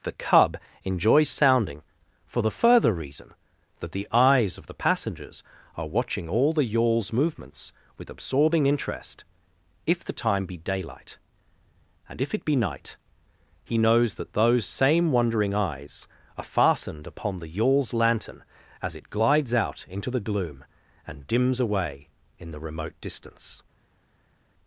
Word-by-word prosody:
The -, -, -5 dB
cub -, -, +4 dB, 0.3 s
enjoys 110 Hz, -, +4 dB
sounding 125 Hz, -, +3 dB, 0.4 s
for 120 Hz, -, -2 dB
the 110 Hz, -1 st, -1 dB
further 235 Hz, -, +6 dB
reason 75 Hz, -7 st, -8 dB, 0.5 s
that -, -, -7 dB
the 100 Hz, +1 st, -5 dB
eyes 125 Hz, -4 st, +5 dB
of -, -, -14 dB
the -, -, -12 dB
passengers -, -, -2 dB, 0.3 s
are 80 Hz, -1 st, -5 dB
watching 80 Hz, -, -2 dB
all 130 Hz, -, +2 dB
the 150 Hz, -4 st, +2 dB
yawl's 115 Hz, -1 st, +1 dB
movements 120 Hz, -, -2 dB, 0.3 s
with -, -, -11 dB
absorbing 150 Hz, +2 st, +2 dB
interest 140 Hz, +1 st, -2 dB, 0.6 s
if -, -, +1 dB
the -, -, -5 dB
time 100 Hz, -1 st, 0 dB
be 90 Hz, -, -8 dB
daylight; 95 Hz, +1 st, -6 dB, 0.9 s
and -, -, -12 dB
if 135 Hz, +8 st, -2 dB
it 215 Hz, -, -3 dB
be 150 Hz, -, +2 dB
night 115 Hz, -7 st, -2 dB, 0.7 s
he 115 Hz, -, -2 dB
knows 115 Hz, 0 st, +4 dB
that -, -, -9 dB
those 115 Hz, +1 st, +3 dB
same 155 Hz, -, +3 dB
wondering 115 Hz, -5 st, +2 dB
eyes 75 Hz, -9 st, -3 dB, 0.3 s
are -, -, -7 dB
fastened 75 Hz, 0 st, +1 dB
upon 105 Hz, -5 st, -5 dB
the 85 Hz, -2 st, -9 dB
yawl's 125 Hz, -, +1 dB
lantern 115 Hz, -2 st, 0 dB, 0.4 s
as -, -, -4 dB
it -, -, -14 dB
glides 120 Hz, +4 st, +2 dB
out 120 Hz, -2 st, 0 dB
into 100 Hz, +6 st, -5 dB
the 125 Hz, 0 st, -1 dB
gloom 95 Hz, -, -4 dB, 0.4 s
and 70 Hz, -1 st, -12 dB
dims 125 Hz, -, +2 dB
away 90 Hz, -, -2 dB, 0.3 s
in 85 Hz, -, -11 dB
the 75 Hz, -2 st, -9 dB
remote 80 Hz, 0 st, -7 dB
distance. -, -, -7 dB
110 Hz, 145 wpm, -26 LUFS, 90-130 Hz, 0.9 s, further